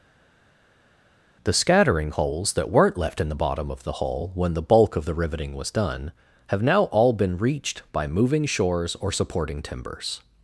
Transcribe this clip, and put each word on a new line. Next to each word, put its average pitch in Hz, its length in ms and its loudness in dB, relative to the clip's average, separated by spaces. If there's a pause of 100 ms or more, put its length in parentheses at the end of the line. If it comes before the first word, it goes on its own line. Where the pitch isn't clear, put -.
(1400)
The - 80 2
scattering 110 580 4
holes 78 420 -2
that - 160 -2
weren't 160 280 4
left 82 240 -4
in 80 80 -2
the 76 60 -4
bottom 73 360 -2
of 65 120 -10
the 71 100 -6
hull 71 420 -4
when 87 180 0
the 80 80 -2
bulk 110 340 6
of 76 100 -2
the 82 80 -4
riveting 73 400 -4
was 69 180 -8
done, 73 400 -4 (360)
have 98 140 -2
now 170 240 2
all 117 280 4
been 98 240 0
reached 135 440 -4 (100)
by 76 160 -2
moving 127 380 2
shores 87 500 0
or 95 160 -4
supporting 76 500 -4
timbers. - 600 -10 (220)